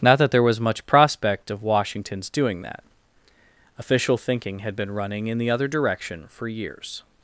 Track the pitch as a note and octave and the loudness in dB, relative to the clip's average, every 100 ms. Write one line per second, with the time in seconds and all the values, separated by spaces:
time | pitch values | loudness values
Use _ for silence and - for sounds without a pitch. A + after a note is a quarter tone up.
0 | B2 C#3 C#3 B2 A#2+ A2 A2+ A2 - C#3+ | 6 6 6 4 4 2 -2 -2 4 6
1 | D3 - G#2+ G2 - G2+ G#2+ G#2 G2+ G#2 | 6 2 -2 -2 -6 -6 0 2 0 -8
2 | G2+ G2 - D3 C3 F2 D2 - _ _ | -8 -10 -6 -2 -2 -2 -10 -14 _ _
3 | _ _ _ _ _ _ _ - - C3 | _ _ _ _ _ _ _ -16 0 0
4 | - B2 - B2 G2+ G2 G#2+ G2 G2+ G2+ | 2 0 0 -4 -4 -8 -8 -6 -6 -4
5 | G2+ G#2 A2 A#2 A#2 A#2+ C#3 D3+ B2+ F#2 | -4 -4 -4 -2 0 0 0 0 0 -2
6 | - E2+ D2 - A#2 A2 F#2 - - - | -8 -12 -14 -12 -10 -8 -10 -10 -16 -16
7 | _ _ | _ _